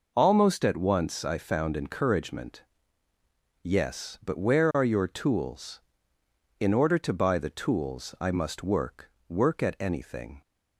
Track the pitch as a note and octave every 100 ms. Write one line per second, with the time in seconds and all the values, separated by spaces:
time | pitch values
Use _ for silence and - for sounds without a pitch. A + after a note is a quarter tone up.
0 | _ - D#3+ G#3 G#3 - A2+ F2 F#2 F#2+
1 | D#2+ - D2 E2 - D#2+ D#2+ D2+ C#2+ -
2 | C#3 F#2+ - - A#1+ - _ _ _ _
3 | _ _ _ _ _ _ F2 F#2+ C2+ -
4 | - - - D2 G2+ D3 D#3+ C#3+ B2+ G#2
5 | F#2 - D3 G2+ B1+ A1+ - - _ _
6 | _ _ _ _ _ _ G#2 G#2+ D#3 E3+
7 | - F#2 F#2+ F2 D2+ - - G2+ C2+ B1+
8 | - - F#2 F#2 D#2 - F2+ F#2+ B1+ -
9 | - _ _ E2+ C#3 - G#2 - G2 D#2
10 | - B1 A1+ C#2+ _ _ _